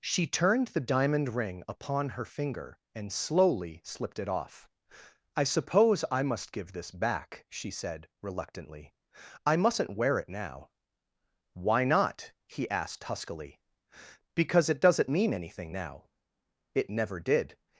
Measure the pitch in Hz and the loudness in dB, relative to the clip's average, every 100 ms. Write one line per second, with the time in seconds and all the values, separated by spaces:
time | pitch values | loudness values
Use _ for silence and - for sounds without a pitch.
0 | - - 160 - 180 240 247 165 123 131 | -2 -2 0 2 4 4 2 -2 0 2
1 | 139 151 139 117 107 90 - 104 - 139 | 4 2 0 0 -4 -4 -10 -10 -4 -2
2 | 143 123 117 - 147 101 71 - _ 113 | -2 -6 -8 -4 -4 -4 -10 -14 _ -10
3 | 104 - - 160 190 113 87 78 - - | -6 -6 0 4 4 2 -4 -10 -14 -8
4 | 123 - 98 90 67 - - _ _ - | -6 -4 -2 -4 -4 -14 -20 _ _ -20
5 | - _ _ - 139 170 - 185 226 202 | -20 _ _ -2 0 0 2 6 6 4
6 | - 131 139 110 - 107 90 92 - 90 | 0 0 0 -2 -6 -8 -8 -8 -10 -4
7 | 110 90 - - _ - 104 - 92 80 | -2 -2 -6 -18 _ -10 -8 -6 -8 -8
8 | 78 _ 101 92 76 - 76 76 78 _ | -12 _ -8 -6 -8 -12 -12 -14 -16 _
9 | _ - - - - 160 208 - - 101 | _ -20 -20 -4 2 4 4 2 -4 0
10 | 123 117 - 95 90 65 71 _ _ _ | 0 0 -2 -8 -8 -10 -16 _ _ _
11 | _ _ _ _ _ 92 92 117 127 170 | _ _ _ _ _ -4 2 4 4 4
12 | 175 - - _ _ - 127 98 80 - | 2 -2 -16 _ _ -6 -2 -2 -4 -10
13 | - 87 - 80 73 - _ _ _ - | -6 -6 -6 -10 -10 -14 _ _ _ -20
14 | - - _ - 165 175 160 139 180 170 | -20 -20 _ 0 4 4 4 6 6 6
15 | 131 156 220 98 85 - 82 95 82 69 | 2 2 2 0 -4 -10 -8 -6 -6 -10
16 | _ _ _ _ _ _ _ 135 - 107 | _ _ _ _ _ _ _ -2 0 -2
17 | 104 90 82 143 80 - _ | -2 -4 2 2 0 -12 _